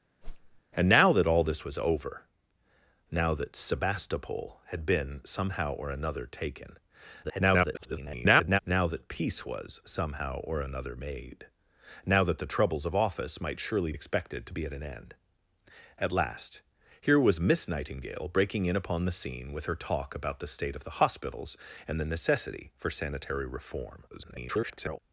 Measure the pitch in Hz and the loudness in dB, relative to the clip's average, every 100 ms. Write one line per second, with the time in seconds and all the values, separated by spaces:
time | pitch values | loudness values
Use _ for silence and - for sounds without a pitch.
0 | _ _ - - - - _ - 90 120 | _ _ -8 -8 -16 -20 _ 2 8 8
1 | 185 110 82 82 80 73 - - 82 80 | 8 6 6 4 4 0 -2 0 2 0
2 | - - _ _ _ _ _ _ _ _ | -2 -12 _ _ _ _ _ _ _ _
3 | _ 82 82 76 - - - 67 92 98 | _ 0 0 0 -2 2 2 2 0 0
4 | - - - - - - - 87 80 87 | -2 -2 -4 -8 -8 -14 -10 -6 0 0
5 | 69 69 - - 95 92 73 - 71 69 | 0 -6 0 2 2 -2 -4 -4 -6 -4
6 | 78 69 62 - 80 67 - - _ - | -4 -4 -10 -6 -6 -6 -18 -20 _ -20
7 | - - - - 95 92 82 - - 82 | -20 -10 -8 2 4 6 4 -2 -8 -8
8 | 69 - 76 131 82 98 - 92 87 78 | -8 0 6 6 6 2 2 2 2 -2
9 | _ - 151 - - 50 - - - - | _ -4 -2 0 -2 -8 -6 -6 0 0
10 | 78 76 69 65 - 80 67 65 64 60 | 0 -4 -6 -6 -4 -4 -2 -4 -6 -6
11 | 71 65 62 62 - _ _ _ - - | -6 -6 -10 -16 -20 _ _ _ -20 -10
12 | - 98 87 82 73 - 101 76 82 98 | 4 4 6 2 -2 2 2 2 0 2
13 | 107 - - - 82 - - 107 85 76 | 2 0 -4 -4 -4 -4 -2 0 0 -4
14 | - 95 - 67 60 87 76 69 73 57 | -2 -2 -2 -10 -8 -6 -6 -6 -8 -10
15 | - - _ _ _ _ _ - - - | -16 -20 _ _ _ _ _ -20 -20 -4
16 | 98 90 64 - - - _ _ _ - | 0 2 0 -4 -12 -12 _ _ _ -4
17 | - 147 120 85 90 160 - 76 67 67 | 4 6 6 6 4 4 4 -2 -4 -8
18 | 55 - 87 95 101 107 90 95 - 85 | -8 -8 0 2 2 2 2 0 0 0
19 | 90 - - 64 64 73 80 82 - 76 | 2 2 0 -6 -8 -6 -4 -6 -2 -4
20 | 67 - 76 71 - - 71 71 - - | -4 -6 -6 -4 -2 0 -2 -6 -10 0
21 | 147 - 65 - - - - - - 78 | 2 2 -6 -6 -8 -8 -12 -14 -6 -2
22 | 78 82 - 143 - - - _ 82 - | -2 0 2 2 0 -8 -14 _ -4 -4
23 | 73 71 - 69 65 65 - 71 53 - | -4 -6 -4 -6 -4 -8 -8 -8 -8 -14
24 | - - - - 62 107 113 - 78 - | -20 -18 -14 -12 -4 -2 -2 -4 -6 -8
25 | _ | _